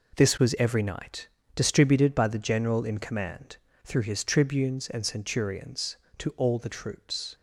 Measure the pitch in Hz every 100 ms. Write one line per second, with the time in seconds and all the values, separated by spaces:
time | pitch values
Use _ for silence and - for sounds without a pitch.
0 | _ - 139 - 123 - 120 117 101 87
1 | - - - _ _ - - - 143 135
2 | 143 139 110 110 - 110 117 113 113 107
3 | - 110 90 - - - _ _ - 139
4 | 110 101 - 151 139 139 131 131 - 120
5 | 104 107 101 123 101 95 - - - -
6 | _ - 151 - 127 120 110 - 110 -
7 | _ - - -